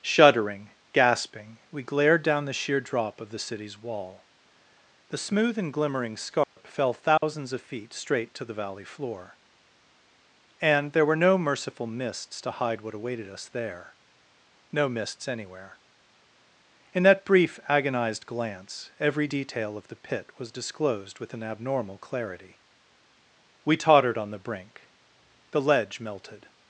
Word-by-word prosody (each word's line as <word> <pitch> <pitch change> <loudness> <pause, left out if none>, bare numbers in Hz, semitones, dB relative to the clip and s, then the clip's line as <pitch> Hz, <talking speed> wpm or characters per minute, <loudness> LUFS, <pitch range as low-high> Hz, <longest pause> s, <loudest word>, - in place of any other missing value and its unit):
Shuddering, 105 -9 +6 0.2
gasping, 115 -2 +3
we 145 -3 -8
glared 145 +5 +4
down 150 -2 +2
the 135 - -5
sheer 140 +1 0
drop 115 -5 -3
of 115 - -11
the 110 - -10
City's 105 -2 -8
wall. 105 -5 -10 0.8
The - - -5
smooth 220 +3 +1
and 170 -10 -3
glimmering 135 -7 -2
scarp - - -2
fell 130 -4 0
thousands 155 -3 +1
of 130 - -4
feet 120 -3 -12
straight 115 0 -3
to 130 - -8
the 115 - -10
valley 100 -2 -8
floor. - - -10 1.2
And 145 -2 +4
there 160 -1 +6
were 155 +1 +3
no 185 +3 +7
merciful 140 -6 -3
mists 115 0 -7
to - - -5
hide 115 -3 -2
what 110 0 -11
awaited 115 -1 -7
us 95 - -12
there; 110 -8 -8 0.8
no 145 -1 +2
mists 115 +1 -6
anywhere. 95 -6 -9 1.1
In 180 0 +2
that 195 0 +8
brief, 185 -4 +5
agonized 125 -7 +1
glance 110 -5 -8
every 150 0 +1
detail 120 -7 -4
of 100 - -15
the - - -14
Pit - - -7
was 120 -3 -10
disclosed 115 -6 -4
with - - -11
an 120 -3 -10
abnormal 110 -1 -4
clarity. 95 -5 -9 1.0
We 155 +1 +4
tottered 135 -7 +7
on 105 -1 -5
the 105 - -9
brink. 100 0 -11 0.6
The 150 - +2
ledge 140 -3 +2
melted. 105 -4 -13
120 Hz, 145 wpm, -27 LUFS, 110-145 Hz, 1.2 s, that